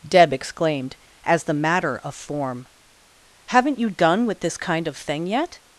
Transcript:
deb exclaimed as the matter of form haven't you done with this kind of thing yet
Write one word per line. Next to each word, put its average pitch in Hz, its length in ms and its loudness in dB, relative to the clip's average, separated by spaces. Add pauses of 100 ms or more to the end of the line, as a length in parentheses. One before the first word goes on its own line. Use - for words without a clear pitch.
deb 170 260 8
exclaimed 135 640 -4 (260)
as 165 200 2
the 160 100 -2
matter 156 460 0
of 147 160 -10
form 131 520 -8 (800)
haven't 254 320 2
you 226 120 0
done 185 360 2
with 202 140 -4
this - 180 -4
kind 165 300 -2
of 147 80 -8
thing 156 300 -6
yet 254 340 -4 (180)